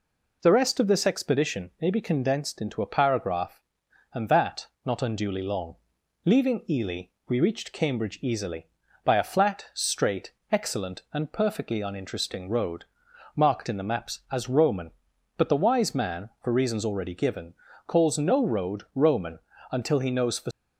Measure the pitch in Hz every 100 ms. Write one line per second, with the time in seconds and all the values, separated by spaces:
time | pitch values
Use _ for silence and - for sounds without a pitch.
0 | _ _ _ _ 170 220 262 - 202 196
1 | 202 - - 135 151 - 90 _ 165 214
2 | - 151 127 143 147 - 107 - 104 -
3 | 139 127 104 87 90 _ _ _ _ _
4 | _ 127 110 160 107 - - _ - 120
5 | 120 107 104 95 95 101 82 - _ _
6 | _ _ 170 254 262 233 - 143 98 87
7 | 95 _ - 123 185 - - - 151 123
8 | 110 - 135 113 95 82 _ _ _ _
9 | - 107 - 185 202 196 - - - -
10 | 113 98 - _ _ 208 - 110 92 95
11 | _ 147 156 - 214 - - 110 101 98
12 | 98 107 - 98 92 117 95 85 - _
13 | _ - - - 151 123 - 101 98 117
14 | - - _ 131 117 135 156 95 82 _
15 | _ _ _ - 165 143 202 254 208 135
16 | 101 85 104 _ - 120 131 110 107 98
17 | 90 87 139 101 85 - - - - 170
18 | 160 147 151 277 214 107 90 101 - 131
19 | 156 120 82 82 _ - - 131 - 147
20 | 131 127 123 - - - _